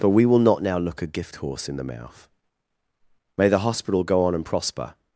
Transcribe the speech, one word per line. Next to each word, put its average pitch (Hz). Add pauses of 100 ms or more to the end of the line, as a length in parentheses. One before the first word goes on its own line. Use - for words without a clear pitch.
But 101
we 110
will 120
not 110
now 92
look 87
a 85
gift 80
horse 69
in 69
the 65
mouth. 60 (1080)
May 101
the 98
hospital 98
go 92
on 90
and 80
prosper! - (180)